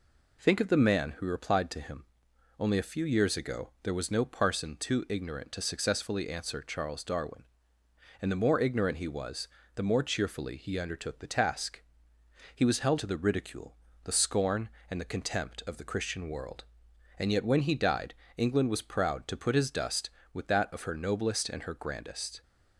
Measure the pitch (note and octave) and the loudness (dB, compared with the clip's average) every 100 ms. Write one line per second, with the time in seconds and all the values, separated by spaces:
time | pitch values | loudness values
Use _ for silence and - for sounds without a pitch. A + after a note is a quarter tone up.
0 | _ _ _ _ - G3 G3+ E3 A2+ G2 | _ _ _ _ 4 4 4 6 8 6
1 | D2 - F#2 F2 - G2 F2+ - - D2+ | 2 -4 -4 -4 2 2 2 -6 -10 -12
2 | - _ _ _ _ - G#2 G2 - D#3+ | -14 _ _ _ _ -2 2 2 0 -4
3 | D#3+ A2+ G2 - - A#1+ - _ - F2+ | 2 4 4 2 -4 -8 -8 _ -4 -2
4 | F2 G#2+ B2+ - G2 - D#2 D#2 - B2+ | 0 0 0 2 2 2 -6 -8 -2 -2
5 | - G2 F2 C#2+ - - - F2+ - G2+ | 0 -4 -4 -8 -8 -6 -6 -2 0 0
6 | - G2+ - E2 - D2 - - D2+ D2 | -2 -4 -2 -6 -6 -8 -8 -6 -4 -6
7 | - F2 D2+ - - _ _ _ _ _ | -4 -4 -4 -10 -20 _ _ _ _ _
8 | - - G2 F#2 A#2 D#3 C3 A#2+ F#2+ D2+ | -20 -4 -2 2 4 4 2 2 0 0
9 | E2+ C#2+ B1 C#2 - - _ - G2 A#2+ | -4 -4 -6 -8 -12 -16 _ -4 2 2
10 | C#3 - G2 - B1+ C#2 - F#2 E2+ E2 | 2 0 0 -2 -8 -8 -6 -4 -4 -6
11 | E2+ - - - G2+ - - - _ _ | -8 -10 -4 0 2 0 -8 -10 _ _
12 | _ _ _ _ - - A#2+ A#2+ C3 D3+ | _ _ _ _ -20 2 4 4 2 0
13 | G2+ F2+ F#2+ F#2+ - - - - - - | 0 2 2 2 -4 -14 -14 -18 -20 -14
14 | - - - G#2 F#2+ G#2 A2+ - - F#2 | -2 0 2 2 2 0 -4 -14 -8 -6
15 | E2+ G2 - G2 C2+ - - D2 - G2 | -4 -4 -2 -4 -4 -8 -10 -10 -6 -4
16 | - F#2+ E2+ D2 C2 - - - - - | -4 -6 -6 -6 -8 -12 -18 -20 -20 -20
17 | - - G2 G#2 G#2+ C#3+ C#3+ D#3 F#2+ C2+ | -20 -4 2 2 4 2 2 2 2 0
18 | - - - - A#2+ C#3 B2+ G#2+ - - | -6 -14 -18 -2 2 4 2 0 -2 0
19 | F2+ C#2 - - - C#3 C#3 - B1+ - | 0 0 -6 -4 0 2 0 -2 -2 -4
20 | - - - F#2 - G2+ - - - D#2+ | -8 -18 -12 -12 2 2 2 -4 -6 -2
21 | F2+ G#2 A2 G#2+ - E2 - D#2+ D2+ B1 | 0 0 0 -2 -4 -6 -8 -6 -6 -6
22 | - - - - _ _ _ | -8 -10 -10 -12 _ _ _